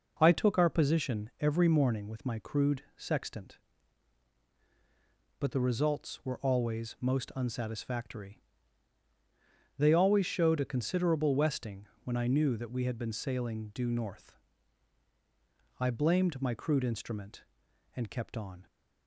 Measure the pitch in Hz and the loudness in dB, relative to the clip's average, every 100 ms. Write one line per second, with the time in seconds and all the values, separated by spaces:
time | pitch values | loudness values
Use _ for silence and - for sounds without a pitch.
0 | _ _ 160 175 208 190 175 - 143 160 | _ _ 4 6 2 4 2 4 2 2
1 | - 107 107 _ 147 151 170 156 131 110 | 0 -4 -6 _ 0 4 4 6 4 0
2 | 101 110 127 113 - 143 143 139 - _ | -6 -6 -6 -6 -2 0 2 0 -6 _
3 | - 151 - - 92 - _ _ _ _ | -4 -4 -4 -12 -14 -20 _ _ _ _
4 | _ _ _ _ _ _ _ _ _ _ | _ _ _ _ _ _ _ _ _ _
5 | _ _ _ _ 135 135 127 117 151 147 | _ _ _ _ -2 0 0 2 0 0
6 | - - 131 127 135 127 117 113 113 - | -6 -10 -8 -2 0 2 0 -4 -6 -4
7 | 127 135 - 139 123 - 110 113 - 123 | 0 0 -2 -4 -4 -2 -6 -6 -6 -6
8 | - 107 98 104 _ _ _ _ _ _ | -6 -12 -12 -16 _ _ _ _ _ _
9 | _ _ _ _ _ _ _ - 147 165 | _ _ _ _ _ _ _ 2 4 6
10 | 190 208 185 - 165 160 135 127 - 175 | 4 4 0 2 2 2 0 -2 -2 0
11 | 175 160 151 135 151 - 107 98 104 _ | 0 2 2 2 0 -2 -10 -12 -16 _
12 | - 120 120 139 151 113 117 127 127 117 | -4 -2 2 2 2 0 -4 -4 -4 -4
13 | 113 107 - 127 120 110 107 113 120 117 | -6 -4 -4 -4 -4 -6 -8 -4 0 0
14 | 110 - - _ _ _ _ _ _ _ | -2 -8 -20 _ _ _ _ _ _ _
15 | _ _ _ _ _ _ _ _ 127 117 | _ _ _ _ _ _ _ _ -4 0
16 | 151 180 185 131 131 120 - 143 123 113 | 2 4 2 0 -4 -2 0 0 0 -4
17 | - 107 101 - _ _ _ _ _ - | -4 -6 -8 -16 _ _ _ _ _ -8
18 | 117 - 110 113 98 90 92 _ _ _ | -6 -4 -6 -6 -8 -10 -18 _ _ _